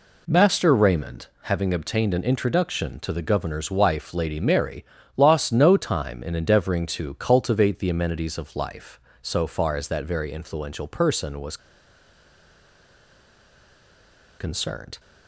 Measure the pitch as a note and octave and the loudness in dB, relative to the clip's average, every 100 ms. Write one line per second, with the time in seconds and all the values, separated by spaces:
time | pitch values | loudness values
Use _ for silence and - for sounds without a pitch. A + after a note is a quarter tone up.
0 | _ _ - D#3+ G3 - F3 A#2+ G2+ E2+ | _ _ 0 4 4 4 4 6 6 4
1 | C#2 B1 - _ - F#2 F#2+ F2 - A2 | -2 -12 -18 _ -2 0 0 -2 -2 -2
2 | A2 F2+ G#2+ C3 B2 E3 F#3 - D2 C2 | 0 0 0 0 0 0 -2 -4 -6 -6
3 | - E2 D#2 G#2 E2 D#2 - F#2+ G2+ D#2 | -6 -4 0 0 0 -4 -4 2 2 2
4 | - E2+ D#2+ D#2 G#2+ F3+ - - _ - | -4 -4 -2 -2 0 0 -2 -10 _ -20
5 | _ - C#3+ D#3+ - A#2 D3+ F#3+ - E2+ | _ 4 4 4 2 4 6 4 2 -4
6 | C2 A#1+ C#2+ E2 E2 G#2+ F#2+ F2 E2 - | -4 -8 -4 -4 4 2 4 -2 -2 -6
7 | D2 - - B2+ - G#2+ G#2 F#2+ F#2 E2+ | -6 -8 2 2 4 2 2 2 -2 0
8 | E2+ E2 E2 - D#2 D#2 C#2+ F#2+ - - | -2 -2 -4 -6 -8 -6 -6 -8 -20 -20
9 | _ _ - F2+ D#2+ - D#2+ D2 D2 D#2 | _ _ -4 -2 -2 -2 -2 -2 -4 -6
10 | D2 E2+ D2+ D2+ D#2+ D#2 D2 - D2+ - | -4 -4 -4 -8 -8 -8 -8 -8 -12 0
11 | E3+ - D2+ C#2+ C#2+ - _ _ _ _ | 0 0 -6 -8 -10 -12 _ _ _ _
12 | _ _ _ _ _ _ _ _ _ _ | _ _ _ _ _ _ _ _ _ _
13 | _ _ _ _ _ _ _ _ _ _ | _ _ _ _ _ _ _ _ _ _
14 | _ _ _ _ E2+ - - - - - | _ _ _ _ -8 -6 -6 -8 -14 -20
15 | _ _ | _ _